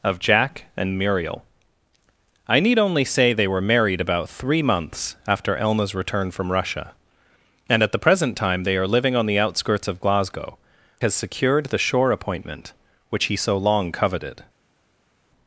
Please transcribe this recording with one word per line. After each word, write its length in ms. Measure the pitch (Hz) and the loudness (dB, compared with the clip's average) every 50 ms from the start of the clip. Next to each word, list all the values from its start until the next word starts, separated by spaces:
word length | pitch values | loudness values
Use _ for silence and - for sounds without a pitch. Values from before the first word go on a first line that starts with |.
| - | 0
Of 140 | 104 92 | -2 -2
Jack 480 | 85 - - 104 110 127 135 - - - - _ | 0 2 4 4 4 4 0 -4 -14 -20 -14 _
and 220 | - 92 95 95 | -4 -2 -2 0
Muriel 480 | 95 98 101 98 92 82 78 - - - _ _ _ _ _ _ _ _ _ _ _ _ _ _ _ _ _ _ _ _ | 0 0 0 0 0 -2 -4 -8 -10 -12 _ _ _ _ _ _ _ _ _ _ _ _ _ _ _ _ _ _ _ _
I 120 | - 113 135 | 2 2 4
need 200 | 180 233 247 226 | 4 4 4 4
only 260 | 208 196 175 147 131 | 2 2 2 0 0
say 280 | - - - 123 120 117 | 0 2 4 4 4 4
they 140 | 107 104 | 2 2
were 140 | 95 95 92 | 2 2 0
married 400 | 95 104 117 120 110 101 95 85 | 2 2 4 4 4 2 0 0
about 300 | 90 - 87 87 78 - | 0 0 0 -2 -2 -6
three 320 | - - - 127 151 165 151 | -10 -8 -4 -2 -2 0 2
months 520 | 127 101 87 78 - - - - - - _ _ | 2 0 0 -2 -6 -8 -8 -8 -10 -10 _ _
after 280 | - 101 - - - 95 | -2 -2 0 0 -4 -2
Elma's 380 | - 107 110 110 107 104 95 - | 0 0 0 2 2 0 -2 -2
return 380 | 95 90 - - 101 95 92 | -6 -4 -4 -4 -4 -4 -4
from 200 | - - 95 90 | -4 -6 -4 0
Russia, 420 | 92 95 90 - - - 73 - - _ _ _ _ _ _ _ _ _ _ _ _ _ _ - | 0 -2 -2 -2 -8 -8 -10 -12 -18 _ _ _ _ _ _ _ _ _ _ _ _ _ _ 0
and 140 | 123 110 110 | 2 2 2
at 80 | 104 | 2
the 80 | - 110 | 0 2
present 360 | - 156 185 180 165 127 - | 4 4 4 4 2 -2 -2
time 280 | - 107 92 92 92 92 | -2 0 0 0 0 0
they 140 | 95 95 | 0 0
are 100 | 95 95 | 0 2
living 280 | 95 107 123 131 131 127 | 2 2 2 2 2 0
on 120 | 120 110 | 0 0
the 100 | 107 101 | 2 2
outskirts 500 | 101 107 107 - - - - 107 101 - | 2 2 0 -2 -4 -2 -2 -2 -2 -2
of 140 | - 90 92 | -6 -6 -2
Glasgow, 560 | - 98 101 101 98 - - 76 71 - - _ _ _ _ _ _ _ _ _ | 0 2 2 2 0 -2 -6 -10 -12 -12 -14 _ _ _ _ _ _ _ _ _
has 120 | 123 107 - | -2 -2 0
secured 520 | - - 95 - - 131 127 135 151 147 | -2 -6 -8 -4 -2 0 2 2 0 0
the 120 | - - | -2 -2
shore 340 | 104 - - - 127 131 131 | -2 -2 0 2 2 2 2
appointment 600 | 107 - - - 92 80 - - 78 - - - - _ _ _ _ _ _ _ | 0 -2 -2 -6 -6 -6 -8 -10 -12 -12 -14 -20 -20 _ _ _ _ _ _ _
which 160 | - 104 - | -4 -4 -2
he 100 | - 104 | -2 -2
so 220 | - - 117 101 | -2 0 0 0
long 340 | 98 95 104 107 104 95 85 | 2 2 2 2 2 0 -2
coveted. 520 | 80 - 107 95 92 80 73 71 - - - _ _ _ _ _ _ _ _ _ _ _ _ _ _ _ _ _ _ _ _ | -2 -2 -2 0 0 -4 -8 -10 -12 -14 -20 _ _ _ _ _ _ _ _ _ _ _ _ _ _ _ _ _ _ _ _